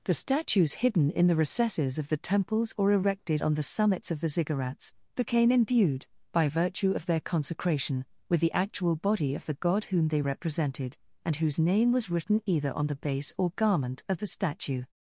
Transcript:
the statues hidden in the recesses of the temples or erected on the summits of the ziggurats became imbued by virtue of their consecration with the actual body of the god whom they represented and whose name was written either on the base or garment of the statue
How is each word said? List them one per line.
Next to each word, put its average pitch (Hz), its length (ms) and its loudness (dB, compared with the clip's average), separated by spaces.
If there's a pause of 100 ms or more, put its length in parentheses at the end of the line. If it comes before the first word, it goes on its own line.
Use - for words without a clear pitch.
the 170 100 2
statues - 640 0
hidden 180 300 2
in 175 160 2
the 175 80 4
recesses 156 640 0
of 147 100 -6
the 151 80 0
temples 214 580 -2
or 196 160 2
erected 196 520 0
on 156 140 2
the 147 100 -2
summits - 480 0
of 151 80 -4
the 165 80 0
ziggurats 139 640 -4 (240)
became 233 340 2
imbued 226 560 2 (240)
by 160 160 2
virtue 175 460 0
of 175 160 -4
their 165 120 2
consecration 147 880 -2 (240)
with 175 100 2
the 165 140 2
actual 180 420 0
body 170 380 0
of - 140 -6
the 147 80 -4
god 180 300 0
whom 165 240 0
they 151 120 0
represented 139 760 -2 (280)
and 156 120 -2
whose 156 240 0
name 208 320 2
was 240 180 -2
written 190 340 0
either 147 280 0
on 147 160 -2
the 143 80 -4
base 139 400 -4
or 180 180 0
garment 147 540 0
of 185 100 -2
the 208 80 -4
statue - 560 -4 (260)